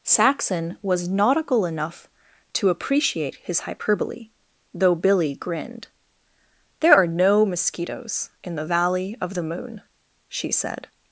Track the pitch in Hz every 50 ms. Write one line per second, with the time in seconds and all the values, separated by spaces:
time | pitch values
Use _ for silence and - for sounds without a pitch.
0 | _ - - - 208 254 277 - - - 185 170 165 165 - - - 196 185 175
1 | 175 175 190 196 202 233 277 320 - - 269 233 185 170 160 156 151 160 - -
2 | - _ _ _ _ _ _ _ _ _ - - - 190 170 - - - 269 294
3 | 294 - - 165 151 135 - - _ - 170 - - - 156 _ - - 214 170
4 | - - - - 233 - _ _ _ _ _ _ _ _ - 175 190 180 175 160
5 | 180 190 202 185 165 143 139 135 - 175 170 160 - - 50 - - _ _ _
6 | _ _ _ _ _ _ _ _ _ _ _ _ _ _ _ _ - 339 339 208
7 | 180 170 165 170 185 196 208 214 214 202 180 175 - - - - 170 - 120 -
8 | - - - - - - _ _ - 180 170 156 156 170 175 170 175 180 185 185
9 | 185 196 214 220 180 175 185 180 165 156 - - - - - - _ _ _ _
10 | _ _ _ _ _ _ - - - - - - - - - - - - _ _
11 | _ _